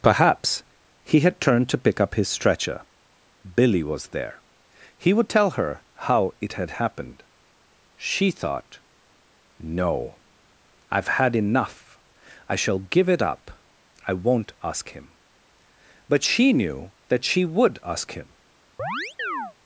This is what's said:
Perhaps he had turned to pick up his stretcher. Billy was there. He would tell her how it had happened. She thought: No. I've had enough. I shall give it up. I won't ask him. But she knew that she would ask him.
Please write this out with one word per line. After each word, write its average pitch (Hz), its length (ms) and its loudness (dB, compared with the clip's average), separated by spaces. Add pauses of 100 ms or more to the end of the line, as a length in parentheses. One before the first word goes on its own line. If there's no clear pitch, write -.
Perhaps - 600 4 (400)
he - 160 4
had 170 200 2
turned 127 300 2
to - 80 0
pick 110 240 0
up 98 140 0
his 104 120 2
stretcher. - 540 -2 (640)
Billy 98 380 2
was 76 240 -6
there. 60 340 -10 (560)
He 185 160 2
would 220 160 2
tell 208 240 2
her 78 300 -4 (260)
how 117 320 2
it 107 140 -6
had 92 280 -6
happened. 67 420 -8 (720)
She - 360 -2
thought: - 480 -6 (800)
No. 80 560 -4 (760)
I've - 280 -2
had 127 160 2
enough. 110 640 -2 (480)
I 98 80 -2
shall 95 380 -2
give 180 160 4
it 170 120 2
up. 82 300 -4 (560)
I 98 60 0
won't 110 480 0
ask - 280 -8
him. 69 180 -20 (1000)
But 143 140 2
she 254 300 2
knew 90 400 -2 (160)
that 127 160 0
she 185 220 0
would 165 360 0
ask - 300 -8
him. 73 240 -14 (1300)